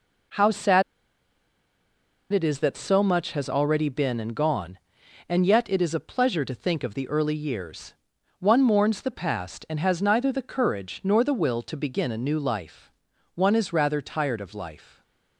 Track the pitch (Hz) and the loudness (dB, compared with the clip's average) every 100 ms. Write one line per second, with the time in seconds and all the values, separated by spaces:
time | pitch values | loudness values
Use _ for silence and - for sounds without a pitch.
0 | _ _ _ - 208 214 - 185 - _ | _ _ _ 0 2 2 2 4 2 _
1 | _ _ _ _ _ _ _ _ _ _ | _ _ _ _ _ _ _ _ _ _
2 | _ _ _ 196 160 143 147 - - 196 | _ _ _ 0 0 0 0 -2 2 2
3 | 202 175 - 151 135 139 147 151 151 127 | 4 0 0 -6 -2 0 2 2 0 0
4 | 135 120 110 117 156 123 82 90 _ _ | -2 0 -4 -2 0 0 -6 -14 _ _
5 | - - - 175 180 220 240 190 170 156 | -20 -20 -2 0 4 2 2 -2 0 -2
6 | - - 254 180 131 123 185 165 117 113 | -4 0 0 0 -4 -4 -4 -2 -4 -6
7 | 131 151 151 151 147 110 85 - - _ | -4 -2 -2 -2 -4 -4 -6 -12 -18 _
8 | _ _ _ _ 185 247 254 208 208 208 | _ _ _ _ 4 4 6 4 2 0
9 | 262 - 175 110 90 - - 156 185 170 | -6 -4 -4 -4 -6 -12 -8 -2 0 0
10 | 202 226 269 262 - - 214 104 92 - | 2 2 0 -4 -6 -2 0 0 -8 -6
11 | 190 214 247 254 147 120 - 143 139 131 | 2 2 2 2 0 0 -4 -6 -4 -2
12 | 143 113 131 156 139 107 82 - _ _ | -2 -2 -2 0 0 -2 -6 -20 _ _
13 | _ _ _ - 190 220 208 165 147 151 | _ _ _ 0 2 2 0 0 2 0
14 | - 160 143 113 95 104 85 76 - _ | -4 -4 -2 -2 -6 -8 -10 -12 -20 _
15 | _ _ _ | _ _ _